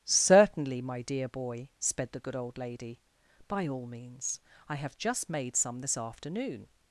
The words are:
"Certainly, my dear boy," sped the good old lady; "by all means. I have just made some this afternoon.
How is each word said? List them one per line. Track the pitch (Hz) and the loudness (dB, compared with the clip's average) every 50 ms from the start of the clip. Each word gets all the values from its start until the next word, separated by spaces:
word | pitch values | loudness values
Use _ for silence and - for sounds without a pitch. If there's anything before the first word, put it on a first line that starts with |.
| _ | _
"Certainly, | - - - - - 185 202 208 202 - 165 147 135 131 123 | 2 2 4 8 10 12 12 10 10 4 -4 -4 -2 -2 -4
my | 127 131 127 123 120 | -4 -6 -6 -8 -6
dear | - 139 135 131 123 | -4 -4 -2 -4 -4
boy," | - 131 127 123 120 117 131 - _ _ | -6 -6 -6 -6 -6 -8 -12 -14 _ _
sped | - - - - 131 120 - | -4 -2 -2 -2 -6 -6 -6
the | 131 | -8
good | - 135 123 | -8 -6 -6
old | 131 123 123 123 | -6 -6 -6 -8
lady; | 131 127 120 120 120 123 117 117 _ _ _ _ _ _ _ _ _ - | -8 -8 -8 -8 -10 -10 -12 -12 _ _ _ _ _ _ _ _ _ -8
"by | _ 208 202 185 | _ -4 -2 -2
all | 147 135 131 123 | -2 -2 -4 -6
means. | 120 120 117 123 123 123 127 - - - - _ - - - - | -8 -10 -12 -14 -16 -14 -8 -6 -6 -6 -8 _ -20 -20 -20 -10
I | - 151 | -8 -6
have | 139 147 135 - | -6 -6 -8 -8
just | - - 220 247 - - - | -2 -2 -2 -2 -2 -4 -4
made | 165 151 131 123 - | -4 -4 -4 -2 0
some | - - 135 120 123 | 0 0 0 -2 -6
this | 131 131 - | -4 -4 -2
afternoon. | 131 113 113 117 - - 143 175 226 269 254 147 101 107 - _ _ _ _ | -2 -4 -8 -10 -10 -10 -8 -6 -6 -6 -6 -8 -10 -12 -18 _ _ _ _